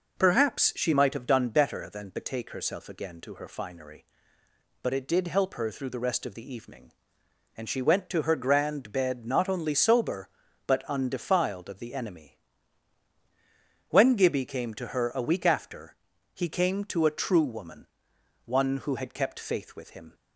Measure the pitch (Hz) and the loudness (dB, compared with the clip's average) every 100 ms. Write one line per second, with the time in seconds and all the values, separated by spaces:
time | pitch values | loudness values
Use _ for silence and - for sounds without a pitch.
0 | _ _ 185 196 277 - - - - 143 | _ _ 4 4 2 0 -2 0 0 4
1 | 139 135 123 135 123 117 143 101 87 104 | 2 0 2 2 4 2 2 -2 -8 -10
2 | 101 117 - 131 117 98 - 92 - 95 | -8 -8 -6 -6 -6 -8 -6 -8 -10 -10
3 | 98 85 107 95 90 - 95 85 76 76 | -10 -10 -14 -12 -10 -8 -8 -10 -16 -18
4 | _ _ _ _ _ _ _ _ 123 135 | _ _ _ _ _ _ _ _ -2 -2
5 | 131 170 175 170 190 - 113 - 135 120 | 0 0 2 0 0 -2 -4 -4 -6 -2
6 | 123 117 120 101 135 120 - 62 64 _ | -2 -2 -6 -10 -10 -12 -12 -20 -20 _
7 | _ _ _ _ _ - 113 131 127 190 | _ _ _ _ _ -12 -6 0 4 2
8 | 180 170 135 151 127 143 147 151 117 127 | 2 -2 2 0 4 2 2 -4 -4 -2
9 | 131 127 113 139 185 185 156 147 - 240 | -2 -2 0 0 2 0 0 0 4 4
10 | 143 101 - _ _ _ - 131 - 139 | 4 -6 -10 _ _ _ 0 0 2 -2
11 | 131 123 - 185 127 92 90 98 120 135 | 0 -2 2 2 2 -4 -10 -10 -8 -6
12 | 113 85 78 _ _ _ _ _ _ _ | -8 -10 -20 _ _ _ _ _ _ _
13 | _ _ _ _ _ _ _ _ _ 175 | _ _ _ _ _ _ _ _ _ 6
14 | 254 220 180 139 127 131 120 107 120 127 | 6 6 4 4 -2 -4 -6 -6 -4 -2
15 | 120 127 123 180 180 147 - 80 80 _ | 0 0 0 2 2 0 -4 -16 -16 _
16 | _ _ _ - 170 175 180 196 196 170 | _ _ _ -4 -4 0 0 0 -4 2
17 | 156 151 - 175 143 110 85 76 - _ | 2 0 2 2 2 -4 -10 -16 -20 _
18 | _ _ _ _ - 131 135 135 147 123 | _ _ _ _ 0 0 2 -2 -2 -4
19 | 127 - 135 - - 117 - - 80 98 | -6 -4 -4 -4 -4 -4 -4 -16 -14 -16
20 | 82 _ _ | -16 _ _